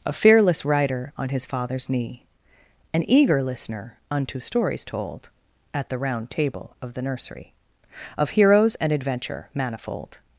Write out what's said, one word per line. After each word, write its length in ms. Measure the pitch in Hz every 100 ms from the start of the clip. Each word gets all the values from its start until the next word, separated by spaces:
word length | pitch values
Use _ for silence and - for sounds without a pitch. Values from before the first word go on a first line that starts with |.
A 100 | -
fearless 520 | 143 220 226 196 165
rider 480 | 147 147 143 127 135
on 140 | - 131
his 160 | 135
father's 420 | - 131 123 131 -
knee, 360 | 127 117 123 _ _ _ _ _ _ _
An 120 | 165 -
eager 360 | 269 262 139
listener 540 | 131 127 - 107 104 _ _
unto 300 | 147 135 127
stories 440 | - 240 190 135
told 460 | - 101 95 76 - _ _ _ _
At 140 | 143 135
the 100 | 127
Round 320 | 135 117 117
Table 440 | - 143 92 - _
of 140 | 123
the 80 | 123
nursery, 500 | 131 127 - - - _ _ _ _ - - -
Of 140 | 147
heroes 420 | - 196 208 220
and 160 | - 156
adventure 580 | 151 135 127 - - -
manifold. 680 | 143 127 113 - 90 - - _